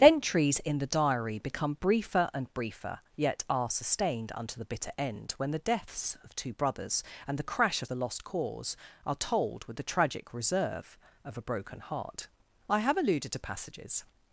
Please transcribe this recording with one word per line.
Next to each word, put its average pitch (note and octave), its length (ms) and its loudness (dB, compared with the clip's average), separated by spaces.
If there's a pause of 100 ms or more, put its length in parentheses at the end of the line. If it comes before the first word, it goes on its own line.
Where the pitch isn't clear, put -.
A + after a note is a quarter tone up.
Entries G#3+ 600 8
in D3 180 0
the C#3 80 -2
Diary B2 500 2
become D3 420 -4
briefer G3 540 2
and C3 220 -6
briefer, - 460 -6 (140)
yet D3 320 0
are B2+ 220 0
sustained A#2 640 0
unto - 240 -8
the A#2 80 -8
bitter - 320 -6
end, A2 400 -6
when C#3 140 -2
the D#3 80 -2
deaths - 640 -2
of - 120 -20
two - 180 -8
brothers, A#2 500 -2 (240)
and C#3+ 100 -2
the D3 60 -4
crash - 400 2
of - 80 -8
the B2+ 80 -4
Lost B2 260 -4
Cause, A#2 540 -4 (280)
are C#3+ 120 -2
told A#2 480 0
with A2+ 100 -10
the B2+ 80 -6
tragic - 500 0
reserve A#2+ 640 -2 (280)
of B2 120 -10
a A#2+ 40 -6
broken G#2 400 -6
heart. - 480 -8 (400)
I G#3 100 4
have C4 180 2
alluded G3 360 2
to - 80 -6
passages - 640 -6 (280)